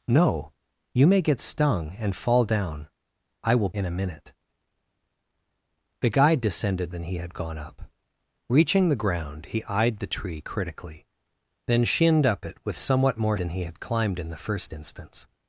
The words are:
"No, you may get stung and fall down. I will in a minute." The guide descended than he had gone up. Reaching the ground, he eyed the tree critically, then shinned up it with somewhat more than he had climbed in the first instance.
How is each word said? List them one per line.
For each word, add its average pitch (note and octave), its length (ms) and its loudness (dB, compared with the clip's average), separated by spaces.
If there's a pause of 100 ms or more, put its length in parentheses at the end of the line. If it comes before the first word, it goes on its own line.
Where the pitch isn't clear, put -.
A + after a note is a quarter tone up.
"No, A#2+ 440 2 (420)
you B2+ 120 6
may F#3+ 160 6
get D3 180 0
stung F#2+ 520 0
and G#2 240 -4
fall B2 280 2
down. F#2 440 -2 (560)
I A#2 120 2
will G#2 200 2
in G2+ 100 -2
a F2 60 -2
minute." F2+ 420 -4 (1700)
The A#2 100 2
guide C#3 300 4
descended F#2 540 0
than E2+ 160 -8
he F2 120 -4
had E2+ 180 -8
gone D#2+ 220 -6
up. - 260 -12 (640)
Reaching E3+ 400 4
the C3 120 0
ground, D#2+ 460 -2
he - 180 -4
eyed G#2+ 340 0
the G2 80 -6
tree E2 340 -6
critically, E2 680 -8 (600)
then A#2+ 180 4
shinned D#3+ 420 4
up G2+ 180 0
it E2 200 -8
with G2 120 -4
somewhat C3 400 2
more G#2+ 220 0
than F2 120 -2
he F2+ 140 -4
had D#2+ 160 -10
climbed G#2+ 400 -2
in D#2+ 100 -6
the D#2+ 60 -6
first - 380 -4
instance. - 540 -12 (220)